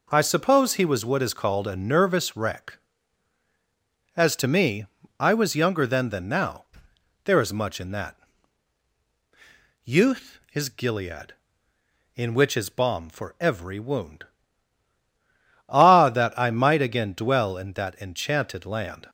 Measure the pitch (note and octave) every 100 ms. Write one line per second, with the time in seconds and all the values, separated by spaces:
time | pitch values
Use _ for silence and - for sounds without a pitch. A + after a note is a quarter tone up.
0 | _ D3+ D3 F3 - C4+ B3+ - F3 C3
1 | A2+ C#3 A#2+ - G#2 G2 G2+ F#2 G2+ D#3
2 | F#3+ F3 - - A2 - - - _ _
3 | _ _ _ _ _ _ _ _ _ _
4 | _ - E3 - B2+ F3 D#3 G2+ G#2 _
5 | - _ D3 A3+ G3+ D3 E3+ E3+ B2+ C3
6 | B2+ G2+ F#2 D#3+ C3+ - _ - _ _
7 | _ _ - F3+ A2+ G#2 G2+ - F2+ G2+
8 | E2+ - _ _ _ _ _ _ _ _
9 | _ _ _ _ - _ _ _ - C#3+
10 | B3+ B3 - - _ D3 C#3 - B2 G#2+
11 | F2+ D#2 - - _ _ _ _ _ _
12 | _ - A#2+ A#2+ C3+ B2 G2 - B2 F#2
13 | E2 - F#2+ _ E3+ G#2+ F2 G2 A#2+ C#3
14 | D#2 D2+ - _ _ _ _ _ _ _
15 | _ _ _ _ _ _ _ C3+ E3+ F3+
16 | C#3+ A#2+ A#2 - B2 A2+ C3+ D#3 C3 A#2+
17 | G#2 F#2 A2+ C3+ G#2 F#2 F#2+ F#2+ G2 -
18 | F#2+ F2 - D3 B2 F#2 F#2+ A2 F2 D2+
19 | -